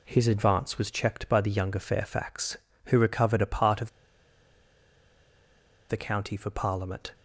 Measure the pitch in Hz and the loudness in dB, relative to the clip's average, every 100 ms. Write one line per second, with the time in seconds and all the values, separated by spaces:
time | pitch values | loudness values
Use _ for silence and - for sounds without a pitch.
0 | - 127 117 107 107 95 - - 104 - | 2 2 4 4 4 2 -2 -6 -4 0
1 | 117 - - 110 101 101 95 95 - - | -2 -2 0 2 2 0 -2 -4 -4 -4
2 | - - - - - - _ _ - 127 | -2 -6 -6 -8 -10 -10 _ _ 0 4
3 | 113 - 113 110 101 - 110 104 113 _ | 4 2 2 2 0 2 2 2 -6 _
4 | _ _ _ _ _ _ _ _ _ _ | _ _ _ _ _ _ _ _ _ _
5 | _ _ _ _ _ _ _ _ _ 113 | _ _ _ _ _ _ _ _ _ -8
6 | - 104 98 101 104 - 104 92 92 92 | -2 -4 -4 -6 -6 -4 -2 -2 -6 -10
7 | - - | -12 -18